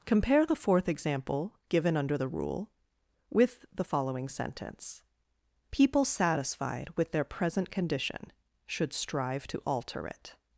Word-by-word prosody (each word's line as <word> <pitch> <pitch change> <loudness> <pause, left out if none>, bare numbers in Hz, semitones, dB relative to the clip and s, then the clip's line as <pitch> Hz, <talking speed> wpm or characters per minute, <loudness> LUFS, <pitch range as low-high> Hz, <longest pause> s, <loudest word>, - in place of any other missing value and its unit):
Compare 265 +7 +5
the 320 -1 +2
fourth 190 -10 +3
example 150 - -2
given 170 -1 +3
under 145 0 +1
the 130 -2 -1
rule 190 +9 -5 0.6
with 245 +2 +3
the 185 - -2
following 135 -6 -2
sentence: 135 - -7 0.7
"People 275 0 +5
satisfied 170 - +1
with 165 -1 +1
their 150 -3 +1
present 175 +4 -1
condition, 160 -9 -3 0.3
should - - -2
strive 130 +1 -2
to - - -4
alter - - -3
it." - - -14
170 Hz, 130 wpm, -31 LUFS, 140-210 Hz, 0.7 s, Compare